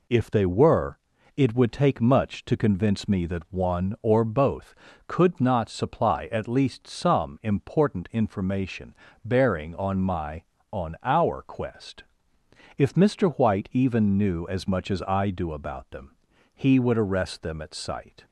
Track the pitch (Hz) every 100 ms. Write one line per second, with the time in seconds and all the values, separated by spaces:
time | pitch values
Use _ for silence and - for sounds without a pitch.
0 | _ 117 - 110 95 92 160 110 69 -
1 | _ _ _ - 131 117 120 - 143 -
2 | 117 131 78 - - 113 110 95 107 98
3 | - 98 85 87 - 92 90 87 95 110
4 | 117 110 113 110 135 67 - _ - -
5 | - - 180 - 127 127 107 - 113 -
6 | 113 78 - 113 107 123 135 - - -
7 | 175 135 73 69 107 101 - - 143 92
8 | - 113 107 - 95 98 95 - 60 -
9 | - _ 107 120 131 82 78 85 98 95
10 | 95 85 76 80 _ _ _ 107 82 82
11 | 123 156 147 67 - - 76 - - -
12 | - _ _ _ _ _ - - 135 -
13 | 208 - 185 135 120 98 - 123 131 117
14 | 104 98 101 85 87 92 98 92 - 92
15 | - 95 101 90 85 76 73 65 - 65
16 | 67 _ _ _ _ _ 139 131 123 113
17 | 101 95 87 - 85 80 76 - - 62
18 | - - _